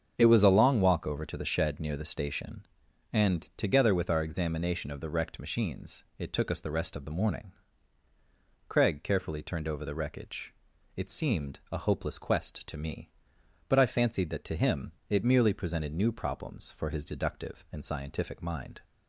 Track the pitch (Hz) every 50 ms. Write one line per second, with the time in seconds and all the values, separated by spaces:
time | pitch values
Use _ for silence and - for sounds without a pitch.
0 | _ _ _ - 120 113 117 110 98 98 95 101 120 135 139 110 95 92 90 80
1 | - 78 73 71 78 - - 71 71 - - - 82 76 73 - 78 76 73 71
2 | 76 - - - 73 71 - - - - - 95 - _ _ _ _ _ _ _
3 | _ _ - 110 107 98 90 82 - - _ - - 95 107 135 123 113 98 87
4 | 85 - 85 80 78 80 73 92 87 82 82 80 85 87 87 - - 71 71 71
5 | 80 78 76 82 80 - - - - - - 117 113 85 65 50 - - - -
6 | _ _ _ - 90 85 - - 117 - 87 - - 78 73 80 85 - - 76
7 | 69 73 78 85 107 107 82 - - 90 _ _ _ _ _ _ _ _ _ _
8 | _ _ _ _ _ _ _ _ _ _ _ _ _ _ - 147 139 101 78 71
9 | - - 101 92 - - 78 76 73 - 87 82 76 78 76 71 76 73 73 76
10 | 76 73 - - 65 - - - - - _ _ _ _ _ _ _ _ _ -
11 | 95 - - - 160 147 110 80 71 69 67 - _ _ 85 90 - - 101 -
12 | - 76 - - - - 110 82 - - - - - - - 73 78 78 - -
13 | - _ _ _ _ _ _ _ _ _ _ _ _ _ 135 131 131 120 - 123
14 | 120 113 - - 90 78 - - _ - 82 80 123 135 90 71 64 82 - _
15 | _ _ 104 98 101 120 131 127 117 110 95 - - 85 85 80 78 73 76 82
16 | 104 117 113 - - 71 67 - - - - - - - - - 80 78 76 76
17 | 76 - 76 69 80 78 - - - - - - - - - 76 71 - 78 69
18 | 69 71 - - 87 - - - 85 85 82 76 53 - - - - _ _ _
19 | _